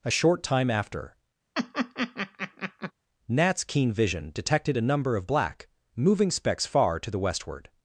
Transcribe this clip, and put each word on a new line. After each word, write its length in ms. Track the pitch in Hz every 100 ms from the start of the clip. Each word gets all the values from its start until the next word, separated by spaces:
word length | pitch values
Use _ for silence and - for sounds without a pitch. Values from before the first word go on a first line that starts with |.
A 80 | 127
short 340 | - 160 175
time 280 | - 131 127
after, 460 | 107 101 78 67 _ _ _ _ - - 294 247 - 240 - 190 - 185 - 190 _ - _ _ _ -
Nat's 340 | 123 180 180
keen 300 | - 147 127
vision 380 | 104 107 85 78
detected 420 | - - 151 -
a 60 | 123
number 340 | 117 147 131
of 140 | 110 90
black, 400 | 143 90 - - _ _
moving 360 | - 156 202 196
specks 340 | - - 90
far 340 | - 143 104 82
to 120 | -
the 80 | 101
westward. 500 | 95 - - 71 - _